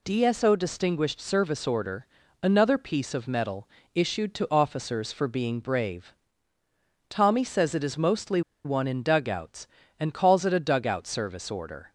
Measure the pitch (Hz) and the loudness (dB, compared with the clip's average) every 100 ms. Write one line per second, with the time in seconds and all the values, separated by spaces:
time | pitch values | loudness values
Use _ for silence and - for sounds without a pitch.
0 | - 208 240 226 226 208 175 - 180 165 | -2 2 2 4 4 4 0 -2 -2 0
1 | 151 - - 196 175 147 - 113 95 95 | -2 -2 -2 0 0 -2 -2 -2 -2 -8
2 | - _ _ _ 190 202 220 269 - 151 | -12 _ _ _ 2 4 6 2 0 -4
3 | 131 135 117 123 107 98 - _ _ 175 | -2 -6 -4 -2 -2 -6 -14 _ _ -2
4 | 170 - 214 - - 151 143 135 - 117 | -2 -2 -6 -4 0 2 2 -2 -6 -6
5 | 107 - 139 127 117 117 120 131 107 87 | -6 -4 -4 -2 -2 -4 -2 -2 -2 -6
6 | - _ _ _ _ _ _ _ _ _ | -14 _ _ _ _ _ _ _ _ _
7 | _ - 202 233 254 - 160 160 143 147 | _ 2 4 4 0 0 0 0 -4 0
8 | 160 214 - 185 165 _ 143 135 131 127 | 0 0 -2 -2 -2 _ -4 -2 0 -2
9 | 123 156 120 92 80 - - _ _ _ | 2 2 2 -6 -8 -18 -20 _ _ _
10 | 156 - 185 185 185 180 147 135 117 95 | -6 2 4 4 4 0 2 0 0 -4
11 | - - 104 90 - 101 80 76 82 | -6 -6 -6 -8 -8 -10 -8 -14 -14